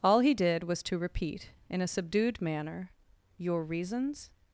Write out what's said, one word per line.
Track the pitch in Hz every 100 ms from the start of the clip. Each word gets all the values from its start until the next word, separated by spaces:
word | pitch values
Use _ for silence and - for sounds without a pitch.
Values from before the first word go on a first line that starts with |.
All | 190 220
he | 262
did | 247 175 165
was | 170 175
to | - 180
repeat, | 175 - 160 - - - -
in | 185
a | 180
subdued | - 170 202 226 226
manner | 165 156 151 165 185 _ _ _ _ -
"Your | 175 170
reasons?" | 156 165 180 240 269 285 - _ _